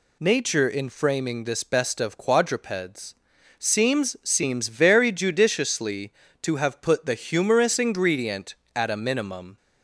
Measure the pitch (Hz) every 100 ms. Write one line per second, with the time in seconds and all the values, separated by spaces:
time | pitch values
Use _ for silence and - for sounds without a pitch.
0 | _ _ 160 254 240 156 131 139 135 -
1 | 147 139 127 120 113 117 - 127 127 -
2 | 113 - - 139 175 123 - 95 92 104
3 | - _ _ _ _ _ - - 233 285
4 | 269 - - - 139 123 117 113 165 214
5 | 247 180 190 165 214 - 135 - 110 101
6 | 101 _ _ _ - 147 143 - 165 156
7 | - 113 - 165 196 233 233 233 240 185
8 | 185 143 113 98 95 - _ 120 113 107
9 | 117 131 101 92 90 98 _ _